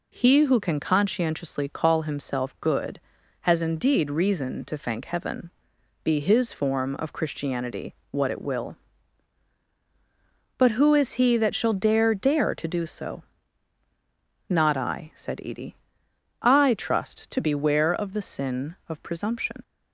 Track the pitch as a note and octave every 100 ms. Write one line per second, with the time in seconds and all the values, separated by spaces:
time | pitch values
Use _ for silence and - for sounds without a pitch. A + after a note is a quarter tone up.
0 | _ - B3 C#4 D4 A#3+ - D3 - F#3+
1 | G3+ - E3 D#3+ - - C#3+ - E3 D#3+
2 | D#3 C#3+ - C3+ C3 _ D#3+ C3 F2 -
3 | _ _ _ _ - E3+ E3 D#3+ B3+ C4
4 | C#3+ D3 G3 F3+ C3 C#3 D3+ D3+ - A2+
5 | - - - A#1+ E3+ _ _ _ _ _
6 | - D3+ D3 A#3 A#3+ - C3+ C3+ C3 C3+
7 | D3+ - D3+ - C#3+ B2+ B2 G#2+ - _
8 | _ C#3 C3+ - C#3+ B2+ A#2+ - _ _
9 | _ _ _ _ _ _ _ _ _ _
10 | _ _ _ _ _ _ B3+ A3 D4 D4
11 | C#4 - B3 A#3 A3 - A#3 G3 G#3+ A3
12 | A3+ G#3 C4 D4+ F3 - D#3+ F3 E3 -
13 | C3+ - - _ _ _ _ _ _ _
14 | _ _ _ _ _ F3 D#3 C#3 A#2 D2
15 | D#3 - - C3 - A2+ B2 - _ _
16 | _ _ _ _ A#3+ C#4+ C#4 A3+ - G#2+
17 | - - - - D#3 D3 D3 D3 D#3 F3+
18 | G3+ G3+ - - C3+ B2+ C#3+ F3 - D#3
19 | - E3+ G#3+ A#3 - - - _ _